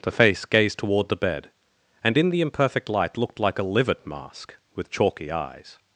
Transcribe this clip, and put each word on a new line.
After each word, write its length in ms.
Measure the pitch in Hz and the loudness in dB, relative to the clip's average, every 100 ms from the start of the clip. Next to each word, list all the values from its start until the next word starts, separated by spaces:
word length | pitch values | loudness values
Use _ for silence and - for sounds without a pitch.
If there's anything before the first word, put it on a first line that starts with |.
The 80 | - | -4
face 340 | - 113 92 | 4 4 4
gazed 340 | - 110 107 - | 0 2 2 -2
toward 300 | 104 101 101 | -2 0 0
the 60 | |
bed, 340 | 95 95 73 - _ _ _ _ _ | -2 -2 -2 -10 _ _ _ _ _
and 140 | 113 120 | 0 2
in 120 | 180 | 2
the 100 | 175 | 0
imperfect 480 | 160 - 135 127 - | -4 0 0 0 -2
light 280 | 104 87 - | -2 -2 -2
looked 220 | 120 - | -6 0
like 200 | 104 92 | -2 0
a 40 | |
livid 420 | 95 104 123 87 | 0 0 2 -2
mask, 500 | - 73 67 - - - _ | -6 -12 -14 -18 -20 -20 _
with 140 | - 87 | -12 -10
chalky 420 | - 101 - 76 | 0 0 0 -8
eyes. 460 | 82 67 64 - - _ | -6 -8 -12 -20 -20 _